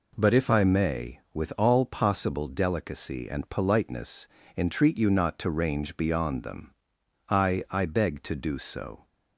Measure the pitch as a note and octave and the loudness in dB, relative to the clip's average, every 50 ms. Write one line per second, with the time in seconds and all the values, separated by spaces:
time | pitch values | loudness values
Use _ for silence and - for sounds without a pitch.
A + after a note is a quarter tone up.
0 | _ _ - - G#2 G#2 G#2+ C3 - - A#2 G#2+ G2 F#2+ F#2 G2 G2 D#2 C2+ A#1+ | _ _ -2 2 4 6 6 4 4 4 4 4 6 6 4 4 2 0 -2 -4
1 | A#1+ A#1+ B1 - _ _ _ D2+ D#2 - - - G#2 A#2 B2 B2+ C3 - - - | -6 -10 -12 -16 _ _ _ -4 -4 -4 -2 2 2 4 4 4 2 0 -2 0
2 | A#2 G#2 G2 - - F2+ C#2+ C#2+ D2+ C2+ C2+ - F#2+ F#2 F2+ D#2 - - D#2 - | 2 2 2 0 -2 -2 -2 -2 -4 -4 -2 0 0 0 0 -2 -6 -8 -10 -10
3 | - - C#2 B1+ A#1+ G1+ C2+ D2 - _ - - F#2+ F#2+ G#2 A2+ - - B1 A#1 | -8 -8 -8 -8 -6 -6 -6 -6 -6 _ -4 -2 2 2 2 2 0 -2 -6 -8
4 | A1+ - - - - _ _ _ - - _ - F2 E2+ - - D3+ D3+ - A2+ | -8 -10 -12 -14 -16 _ _ _ -20 -12 _ -2 -2 -2 2 4 2 2 4 2
5 | A2+ G2+ G2 G2 F2 D#2+ - - - F#2 D#2 D#2 E2+ D#2+ D2 D2 D2+ D2+ - - | 2 4 4 2 2 0 -2 -4 -4 -2 0 0 0 0 0 -2 -4 -6 -4 -4
6 | E2 D#2+ E2 E2 E2 D#2 C2+ B1 A1+ G#1+ G1+ - - - _ _ _ _ _ _ | -2 0 0 0 0 -2 -2 -4 -6 -10 -12 -12 -16 -18 _ _ _ _ _ _
7 | _ _ _ _ _ - G#2 G2 G2 F#2 F#2 F#2+ - _ - F#2+ F#2+ D#2+ D#2+ A2+ | _ _ _ _ _ 0 0 2 2 2 0 -2 -4 _ -4 -4 -2 0 0 0
8 | G#2+ F2+ D2+ C#2+ - - E2+ C#2 C2 D#2 C#2+ C2 - - - B1 G1+ A#1 G#1+ - | 0 0 -2 -6 -8 -6 -6 -4 -4 -4 -4 -4 -8 -10 -10 -10 -10 -10 -14 -16
9 | _ _ _ _ _ _ _ | _ _ _ _ _ _ _